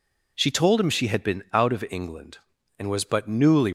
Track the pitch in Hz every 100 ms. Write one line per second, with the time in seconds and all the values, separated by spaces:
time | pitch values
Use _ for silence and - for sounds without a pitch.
0 | _ _ _ - 143 - 175 226 175 -
1 | 117 104 107 92 - 110 120 117 107 92
2 | 87 80 73 - _ _ _ _ 101 101
3 | - 107 107 110 147 156 110